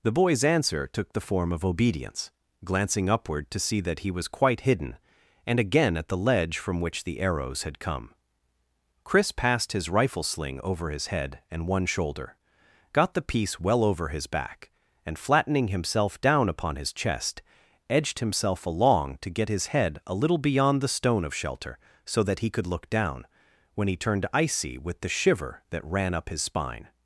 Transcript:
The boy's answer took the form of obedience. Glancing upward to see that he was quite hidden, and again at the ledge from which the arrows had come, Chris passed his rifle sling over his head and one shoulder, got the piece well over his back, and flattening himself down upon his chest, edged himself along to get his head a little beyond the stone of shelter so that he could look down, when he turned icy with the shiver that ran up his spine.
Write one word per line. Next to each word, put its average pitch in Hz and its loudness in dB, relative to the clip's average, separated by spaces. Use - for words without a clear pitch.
The 113 2
boy's 151 4
answer 143 2
took - -6
the 107 -2
form 90 0
of 82 -2
obedience. 87 0
Glancing 95 0
upward 76 0
to 104 -6
see 104 0
that 85 -2
he 98 -4
was 87 -4
quite 131 0
hidden, 78 0
and 120 2
again 104 4
at 80 -4
the 95 0
ledge 92 2
from 87 -2
which 85 -4
the 82 -6
arrows 71 -2
had - -8
come, 64 -6
Chris - 4
passed 123 0
his 87 -2
rifle 104 2
sling 69 -4
over 85 -2
his 73 -6
head 69 -4
and 82 -4
one 92 2
shoulder, 73 -4
got 170 2
the 180 0
piece 110 -2
well 110 2
over 87 2
his 73 -6
back, - -6
and 80 -6
flattening 135 2
himself 98 -2
down 135 4
upon 82 -2
his 71 -6
chest, - -4
edged 147 0
himself - 0
along 85 2
to 95 -8
get 107 -2
his 104 -2
head 90 0
a - -4
little 156 2
beyond 139 2
the 135 0
stone 113 2
of 71 -6
shelter - -8
so - 0
that 98 0
he 110 0
could 95 -4
look 87 -4
down, 78 0
when 104 0
he 92 0
turned 101 0
icy 131 -2
with 80 -8
the 92 -6
shiver - 0
that 85 -6
ran 92 -2
up 82 -4
his 80 -6
spine. 62 -6